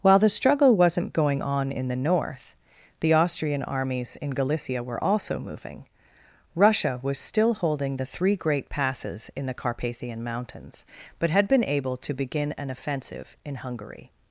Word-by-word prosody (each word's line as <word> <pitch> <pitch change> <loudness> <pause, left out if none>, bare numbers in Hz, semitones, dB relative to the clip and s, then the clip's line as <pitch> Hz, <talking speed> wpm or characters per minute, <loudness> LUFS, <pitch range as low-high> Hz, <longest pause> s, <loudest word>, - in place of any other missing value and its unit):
While 195 0 +8
the 215 +1 +6
struggle 265 +4 +5
wasn't 175 -1 +4
going 145 -3 +1
on 140 -1 -1
in 130 -1 -4
the 125 - -2
north, 155 +7 -2 0.5
the 160 0 +4
Austrian 155 -3 +1
armies 130 -2 -3
in 145 - -4
Galicia 135 -2 -2
were 120 -1 -6
also 205 +2 0
moving, - - -11 0.7
Russia 200 - +4
was 135 +1 0
still 220 +8 +4
holding 150 -9 -2
the 130 0 -4
three 185 +9 0
great 150 -7 -1
passes 130 -5 -3
in 140 - -4
the 130 - -4
Carpathian 120 -1 -5
Mountains, 120 0 -8 0.3
but 170 - 0
had 200 +5 +3
been 265 0 +4
able 140 - -1
to 145 - -4
begin 145 +3 -3
an 140 -2 -6
offensive 135 +1 -7
in 145 -2 -7
Hungary. 125 -4 -10
140 Hz, 165 wpm, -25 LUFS, 130-175 Hz, 0.7 s, While